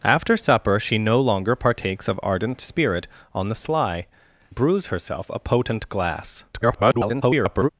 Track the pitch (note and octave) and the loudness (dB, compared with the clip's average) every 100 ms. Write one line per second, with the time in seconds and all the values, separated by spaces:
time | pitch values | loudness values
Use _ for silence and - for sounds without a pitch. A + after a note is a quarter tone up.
0 | - D3 - A3+ - A#2 - G2+ - A2 | 4 2 2 0 4 2 4 0 0 0
1 | A2 A#2+ C3 G2 F#2+ B2 - A2+ G2 F#2+ | 2 2 2 0 0 2 0 0 -4 -4
2 | - F#2+ G2 F#2+ A2 B2+ - - C#3 F2+ | -4 -4 -2 -2 -2 -6 -6 -2 0 -2
3 | - - - - G2 A2+ - D#3+ A2+ - | -6 -20 -10 -6 -4 -6 -2 -2 -2 -4
4 | - _ _ _ _ - C#3 G3 - F#2 | -8 _ _ _ _ 0 2 2 -2 -6
5 | - E2 - - - A#2+ - A2+ - G2+ | -6 -8 -6 -8 0 0 2 -4 -4 -2
6 | F2 D2+ - - - - A2+ - B2 A#2+ | -2 -4 -10 -14 -14 0 0 4 2 2
7 | B2 C3+ B2 C#3+ F#2 - C3 | 0 0 2 2 2 2 0